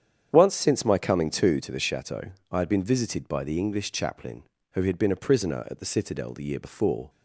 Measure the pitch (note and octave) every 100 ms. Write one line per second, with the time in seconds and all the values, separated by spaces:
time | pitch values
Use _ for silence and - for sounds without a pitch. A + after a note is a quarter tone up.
0 | _ _ _ D3+ F#3+ - - C3 A2+ F#2+
1 | - F#2 D#2 - G2+ C#2 - B1+ - C2+
2 | - G#1+ F2+ F#2+ _ F2+ F2 G2+ F#2 B2+
3 | A2+ - C2+ C#2+ C#2 D#2+ G#2 G2+ G2 -
4 | D2 - B1+ A#1 _ _ _ - F#2+ F2+
5 | G#2 F#2+ - C3+ F#2 B1+ A1 - G2 A2+
6 | - C#2 A#1+ B1 C#2+ C#2 - - G2+ A#1
7 | C#2+ _